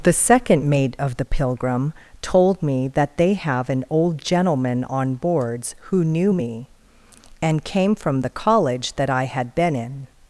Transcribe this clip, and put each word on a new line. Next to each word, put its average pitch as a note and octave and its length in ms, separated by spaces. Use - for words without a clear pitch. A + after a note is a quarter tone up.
The F3 100
second G#3+ 520
mate C#3 340
of B2+ 200
the C3 80
Pilgrim B2+ 680
told F#3 400
me C3+ 320
that C#3+ 220
they F3+ 180
have B2+ 340
an C3 220
old D#3+ 300
gentleman C3 640
on C3 300
boards B2+ 600
who F#3 180
knew E3+ 280
me, A#2+ 380
and D#3 240
came G3 300
from C#3 260
the B2+ 80
college C#3 680
that C#3 120
I C3 160
had B2 300
been E3+ 200
in. C3 320